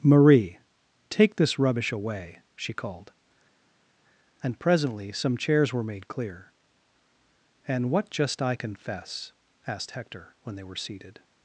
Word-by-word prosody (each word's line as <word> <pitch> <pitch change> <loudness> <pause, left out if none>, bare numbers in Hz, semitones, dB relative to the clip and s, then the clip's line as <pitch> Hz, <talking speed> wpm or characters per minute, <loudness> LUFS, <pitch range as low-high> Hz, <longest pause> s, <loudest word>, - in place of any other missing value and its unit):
"Marie, 140 - +9 0.5
take 215 -1 +5
this 160 -4 +2
rubbish 130 -3 +2
away!" 100 -6 -7 0.2
she - - -6
called, - - -10 1.3
and 125 -4 -4
presently 140 - +1
some 125 +4 -1
chairs 150 0 +2
were 120 -2 -2
made 100 -3 -9
clear. 95 -7 -9 1.1
"And 125 -1 -1
what 200 +4 +1
just 145 -3 -1
I 125 -1 0
confess?" 115 -5 -9 0.3
asked - - -6
Hector, - - -13
when 100 - -11
they 95 - -13
were 95 0 -15
seated. - - -10
125 Hz, 130 wpm, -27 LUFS, 105-145 Hz, 1.3 s, Marie